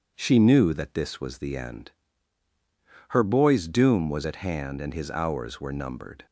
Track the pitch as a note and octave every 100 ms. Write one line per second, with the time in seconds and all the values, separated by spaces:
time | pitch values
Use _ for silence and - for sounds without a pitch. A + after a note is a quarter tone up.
0 | _ - - A#2+ A2 C#3 F2+ D2+ D2 -
1 | D2 - C2 C2 C#2+ C2+ B1 A1+ - _
2 | _ _ _ _ _ _ _ _ _ -
3 | _ B2+ G2+ B2+ D3 C3 E2 A2+ C3 G#2+
4 | D#2+ D2 D#2 - F#2 D#2+ C#2 C#2 C#2+ D2
5 | D2 - E2 C#2+ A#1 - C#2 C#2 C2+ B1+
6 | G1+ - -